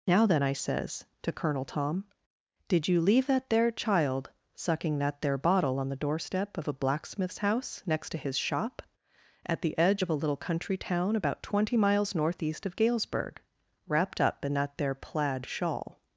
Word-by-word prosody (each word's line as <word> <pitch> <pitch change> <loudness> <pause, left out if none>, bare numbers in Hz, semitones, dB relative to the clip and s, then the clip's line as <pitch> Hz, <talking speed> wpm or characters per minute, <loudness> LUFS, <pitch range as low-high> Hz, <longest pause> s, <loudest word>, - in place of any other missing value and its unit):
"Now 190 +5 +7
then," 170 -9 +4
I 135 -1 +2
says 135 - -3 0.2
to - - -2
Colonel 145 -4 -2
Tom, 150 +8 -2 0.6
"did 170 -5 +2
you 175 -2 +4
leave 230 +10 +5
that 265 -1 +1
there 230 +1 +5
child 155 - 0 0.2
sucking 160 -2 -1
that 145 0 -1
there 140 -2 +1
bottle 140 -3 +3
on 135 0 -2
the 135 0 -6
doorstep 175 +7 -2
of 160 - -5
a 145 - 0
blacksmith's 145 +8 -2
house 215 +5 -1
next 155 -3 -1
to - - -3
his 140 -3 -3
shop 230 +4 -1 0.6
at - - -2
the 165 -4 -1
edge 190 +4 +4
of 185 - 0
a 160 - +2
little 145 -1 0
country 170 +5 -2
town 185 +4 0
about 165 -10 -1
twenty 210 +3 +1
miles 205 -2 +3
northeast 160 +2 -1
of 180 - -4
Galesburg 230 0 0 0.5
wrapped 155 +5 +1
up - - +1
in 140 - -1
that 140 0 -1
there 135 -2 0
plaid 135 -3 -3
shawl?" - - -4
165 Hz, 180 wpm, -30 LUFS, 145-200 Hz, 0.6 s, Now